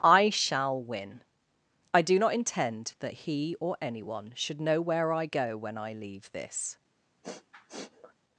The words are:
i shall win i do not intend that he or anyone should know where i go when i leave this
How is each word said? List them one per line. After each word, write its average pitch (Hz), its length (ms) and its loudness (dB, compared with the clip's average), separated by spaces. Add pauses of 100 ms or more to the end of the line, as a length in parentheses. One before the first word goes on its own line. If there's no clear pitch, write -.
i 190 260 10
shall 135 520 0
win 110 420 -8 (680)
i 175 80 8
do 185 160 4
not 214 160 4
intend 123 680 -4
that 120 140 -8
he 151 480 -4
or 175 220 -2
anyone 113 540 -8
should 151 240 -6
know 156 200 4
where 165 320 0
i 160 140 0
go 127 320 -2
when 110 200 -6
i 110 160 -8
leave 101 380 -12
this - 460 -8 (1600)